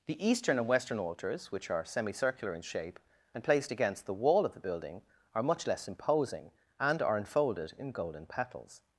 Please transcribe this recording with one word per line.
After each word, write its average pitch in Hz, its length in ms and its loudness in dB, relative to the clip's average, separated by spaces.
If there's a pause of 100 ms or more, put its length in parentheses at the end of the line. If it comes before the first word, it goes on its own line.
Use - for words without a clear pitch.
The 165 180 -2
eastern 220 320 4
and 117 100 2
western 123 320 4
altars, 92 520 -4
which - 180 -4
are 82 160 0
semicircular 113 680 -2
in 85 80 -6
shape, 87 380 -6 (340)
and 117 100 -6
placed 147 280 4
against 107 360 0
the 101 80 -4
wall 147 320 4
of 110 80 -2
the 85 60 -16
building, 85 420 -6 (340)
are 113 80 0
much 160 240 0
less 98 200 -2
imposing, 113 640 -2 (280)
and 147 220 0
are 107 160 2
enfolded 101 600 0
in 139 140 -8
golden 80 340 -6
petals. - 560 -8 (160)